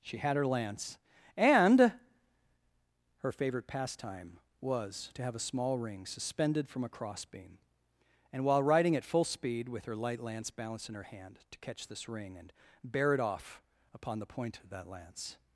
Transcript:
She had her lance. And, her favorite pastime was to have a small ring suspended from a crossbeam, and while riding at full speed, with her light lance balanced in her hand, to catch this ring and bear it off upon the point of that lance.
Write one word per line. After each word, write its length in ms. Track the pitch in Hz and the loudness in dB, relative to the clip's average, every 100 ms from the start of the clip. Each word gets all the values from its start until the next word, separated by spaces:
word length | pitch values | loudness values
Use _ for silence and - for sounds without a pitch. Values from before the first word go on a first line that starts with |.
She 160 | - 113 | -10 -2
had 180 | 143 | 0
her 120 | 143 139 | 2 2
lance. 500 | 127 110 101 - - _ - - - | 0 -2 -6 -10 -12 _ -20 -14 4
And, 560 | 233 269 180 254 240 - _ _ _ _ _ _ _ _ _ _ _ _ | 8 10 10 10 8 6 _ _ _ _ _ _ _ _ _ _ _ _
her 140 | 135 | -6
favorite 360 | - 135 127 - | -2 -2 -2 -6
pastime 720 | 135 127 - 113 95 87 85 _ _ | -6 -6 -6 -10 -10 -12 -18 _ _
was 520 | 131 123 101 98 - | -2 -2 -2 -8 -12
to 100 | - | -6
have 120 | 123 | -6
a 40 | 117 | -4
small 380 | - 131 127 131 | -4 -2 0 -2
ring 280 | 113 98 | -4 -8
suspended 640 | 92 - - - 151 151 135 | -12 -8 -8 0 2 2 -2
from 160 | 127 | -6
a 60 | 120 | -6
crossbeam, 720 | - 107 104 - 98 92 87 _ _ _ _ _ _ _ | -6 -8 -8 -12 -14 -16 -20 _ _ _ _ _ _ _
and 120 | 131 | -2
while 180 | 139 139 | 4 4
riding 320 | 139 160 170 | 6 6 6
at 100 | 143 | 2
full 180 | - 165 | 2 2
speed, 440 | 165 - 131 117 123 | 2 -2 -4 -4 -4
with 180 | 117 | -8
her 100 | - | -6
light 240 | 110 120 120 | -4 -4 -4
lance 320 | 117 110 110 | -6 -8 -8
balanced 360 | - 113 110 - | -8 -8 -8 -10
in 80 | |
her 80 | 104 | -12
hand, 360 | 95 101 95 95 _ | -12 -16 -16 -18 _
to 60 | - | -14
catch 280 | - 113 - | -12 -12 -12
this 200 | 104 - | -12 -8
ring 300 | 110 98 92 | -8 -8 -12
and 160 | 82 _ - _ | -18 _ -20 _
bear 300 | 127 135 143 | -4 0 2
it 60 | 139 | 2
off 420 | 113 95 - - _ _ _ | 0 -4 -10 -20 _ _ _
upon 260 | - - 110 | -12 -8 -8
the 60 | |
point 340 | 104 - 117 - | -8 -8 -8 -8
of 100 | 92 | -12
that 180 | 95 90 | -12 -12
lance. 500 | 92 82 - - - _ | -14 -14 -14 -14 -14 _